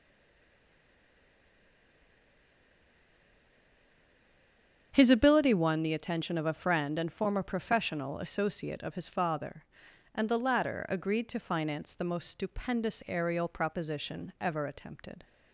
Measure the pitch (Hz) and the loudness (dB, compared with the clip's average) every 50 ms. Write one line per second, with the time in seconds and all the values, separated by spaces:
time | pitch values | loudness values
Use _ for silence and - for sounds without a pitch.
0 | _ _ _ _ _ _ _ _ _ _ _ _ _ _ _ _ _ _ _ _ | _ _ _ _ _ _ _ _ _ _ _ _ _ _ _ _ _ _ _ _
1 | _ _ _ _ _ _ _ _ _ _ _ _ _ - _ _ _ _ _ _ | _ _ _ _ _ _ _ _ _ _ _ _ _ -20 _ _ _ _ _ _
2 | - _ _ _ _ _ _ _ _ _ _ _ _ _ _ _ _ _ _ _ | -20 _ _ _ _ _ _ _ _ _ _ _ _ _ _ _ _ _ _ _
3 | _ _ _ _ _ _ - _ _ _ _ _ _ _ _ _ _ _ _ _ | _ _ _ _ _ _ -20 _ _ _ _ _ _ _ _ _ _ _ _ _
4 | _ _ _ _ _ _ _ _ _ _ _ _ _ _ _ _ _ _ - - | _ _ _ _ _ _ _ _ _ _ _ _ _ _ _ _ _ _ 8 8
5 | 277 233 262 220 - 285 294 302 277 277 220 175 160 160 156 156 160 156 156 151 | 10 10 10 8 8 8 8 8 6 6 4 4 4 2 2 2 0 0 -2 -2
6 | - - 170 165 160 - 175 165 151 160 156 - - 180 175 156 147 143 151 165 | -2 -2 -2 -2 -2 -2 -2 0 0 -2 -4 0 0 2 2 2 2 0 -2 -2
7 | 165 165 - - 214 208 202 196 185 - - 180 - - 233 226 - - - 147 | -4 -4 -4 -2 -2 0 0 -2 -2 -2 -6 -6 0 0 0 0 0 -2 -4 -4
8 | 135 135 - - - - - - 202 208 - - - 147 143 - - 175 - 180 | -6 -6 -6 -6 -6 -4 -2 0 0 -2 -2 -4 -6 -6 -8 -6 -8 -8 -6 -6
9 | 165 - - 196 180 170 160 139 139 - - 160 - _ _ - - - - - | -8 -4 -2 -2 0 0 -2 -4 -6 -10 -12 -16 -20 _ _ -20 -20 -20 -20 -20
10 | _ _ _ - 220 214 233 233 247 262 254 220 170 131 110 95 - - - 180 | _ _ _ -4 -2 0 0 0 0 0 0 0 0 -2 -4 -6 -4 -4 -4 -4
11 | - 190 208 226 233 - - 226 - - 180 160 156 151 147 151 165 - - - | -2 -2 -2 -2 -2 -4 -8 -10 -6 -4 -2 -2 -2 -2 -4 -6 -8 -10 -8 -6
12 | 175 175 175 170 - - - - 196 185 _ - - - 240 233 220 220 - - | -4 -4 -4 -4 -4 -6 -6 -6 -8 -8 _ -8 -4 -2 -2 -2 -2 -2 -4 -4
13 | - - 185 175 170 170 170 170 170 170 - - 165 156 - 180 160 151 151 143 | -6 -4 -4 -2 -2 0 0 -2 -2 -4 -2 -4 -4 -4 -2 -6 -6 -4 -6 -6
14 | - - - - - 185 - _ 202 180 151 156 147 135 - - - - - - | -6 -8 -8 -10 -10 -12 -10 _ -6 -4 -2 -2 -6 -6 -8 -12 -16 -16 -16 -14
15 | - - - 170 - _ _ _ _ _ | -16 -16 -16 -18 -20 _ _ _ _ _